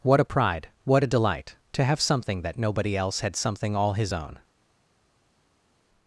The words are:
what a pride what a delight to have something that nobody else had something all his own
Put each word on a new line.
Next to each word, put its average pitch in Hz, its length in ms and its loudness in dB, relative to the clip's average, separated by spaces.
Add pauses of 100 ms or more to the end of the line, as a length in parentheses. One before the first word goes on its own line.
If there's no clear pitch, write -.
what 131 160 6
a 143 60 4
pride 95 440 -2 (160)
what 135 180 4
a 131 40 -2
delight 113 500 0 (160)
to 139 100 0
have 139 160 0
something 110 400 0
that 85 180 -6
nobody 104 380 0
else 95 240 -2
had 98 160 -4
something 104 400 -2
all 101 180 2
his 98 200 -2
own 80 260 -8 (1700)